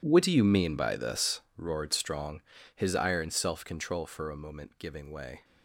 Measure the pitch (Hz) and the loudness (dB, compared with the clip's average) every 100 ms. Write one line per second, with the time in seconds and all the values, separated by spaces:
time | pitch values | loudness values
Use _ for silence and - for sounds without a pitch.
0 | 156 170 185 160 101 101 85 69 60 50 | 6 6 6 6 8 6 4 0 0 0
1 | 58 - - - _ - 85 78 76 - | -4 -2 -2 -2 _ -10 -4 -4 -2 -4
2 | - 76 73 78 _ - - _ 95 90 | -2 -4 -6 -8 _ -20 -20 _ 0 0
3 | 92 87 80 - 92 80 - 80 - 87 | 0 0 -2 -2 -2 -4 -8 -8 -6 -6
4 | 80 - 78 73 76 76 73 _ 85 76 | -6 -8 -8 -8 -12 -12 -16 _ -12 -12
5 | 71 76 65 69 _ _ | -12 -12 -12 -14 _ _